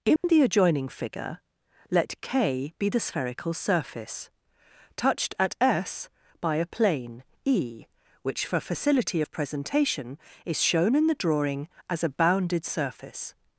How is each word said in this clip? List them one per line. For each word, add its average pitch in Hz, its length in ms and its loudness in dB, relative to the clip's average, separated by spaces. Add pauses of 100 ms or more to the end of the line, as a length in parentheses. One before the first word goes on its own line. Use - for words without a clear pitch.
In 311 260 4
the 320 120 8
adjoining 175 480 4
figure - 520 -8 (500)
let - 300 0
K 151 580 0
be 202 100 2
the 226 100 0
spherical 135 540 -4
surface, - 760 -4 (640)
touched - 420 -2
at - 240 0
S 196 480 0 (300)
by 160 160 0
a 165 100 0
plane, 131 580 -2 (220)
E, 135 400 0 (380)
which, - 240 -4
for - 120 0
facility 208 640 0
of 151 120 -2
presentation, 143 840 -2 (280)
is 165 160 -2
shown 185 340 2
in 311 120 4
the 320 120 0
drawing 147 480 0 (220)
as 170 120 -2
a 165 60 0
bounded 175 560 0
surface. - 680 -8 (240)